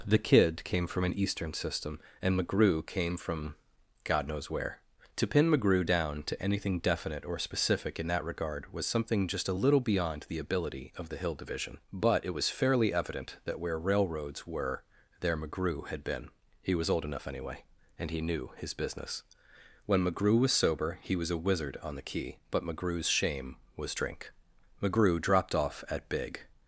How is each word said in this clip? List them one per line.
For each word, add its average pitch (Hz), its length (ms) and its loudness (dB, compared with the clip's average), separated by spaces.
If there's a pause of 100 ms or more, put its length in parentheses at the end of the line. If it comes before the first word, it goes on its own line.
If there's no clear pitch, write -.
The 107 120 6
Kid 90 460 6
came 87 240 0
from 92 160 0
an 87 100 2
Eastern 90 400 -2
system 78 460 -4 (220)
and 92 180 4
McGrew 92 460 4
came 87 320 -2
from 76 380 -4 (480)
God 76 240 2
knows 73 220 -4
where. 76 300 -4 (380)
To 110 100 2
pin 160 240 4
McGrew 98 360 4
down 78 400 0
to - 160 -6
anything 98 380 0
definite 80 460 -2
or 85 140 -4
specific - 600 -2
in 85 80 -2
that 85 180 0
regard 78 480 -6
was 120 140 -4
something 110 400 0
just 90 220 -4
a 95 60 0
little 131 280 4
beyond 87 480 0
the 80 100 -4
ability 76 600 -4
of 80 100 -8
the 78 80 -6
Hill 85 180 -2
Division, - 440 -8 (140)
but 98 320 2
it 87 100 -4
was 73 160 0
fairly 127 420 2
evident 73 520 -4
that 80 160 -4
where 82 180 -2
railroads 82 680 0
were 69 360 -4 (380)
there 85 160 2
McGrew 78 520 -2
had 76 160 -8
been 65 240 -4 (340)
he 92 120 0
was 82 160 0
old 82 140 2
enough, 73 220 -6
anyway 67 380 -8 (340)
and 85 120 -4
he 80 100 -2
knew 80 360 -2
his - 180 -8
business. - 480 -6 (640)
When 92 180 4
McGrew 104 340 4
was 127 140 4
sober 80 480 0
he - 160 -2
was 85 140 -2
a 85 80 0
wizard 82 440 0
on 76 120 -6
the - 140 -10
key 69 280 -6 (140)
but 90 140 0
McGrew's 85 440 -2
shame 67 480 -2 (220)
was 76 160 -6
drink. - 400 -6 (500)
McGrew 98 400 4
dropped 95 320 2
off 76 340 0
at - 220 -6
Big - 360 -4 (220)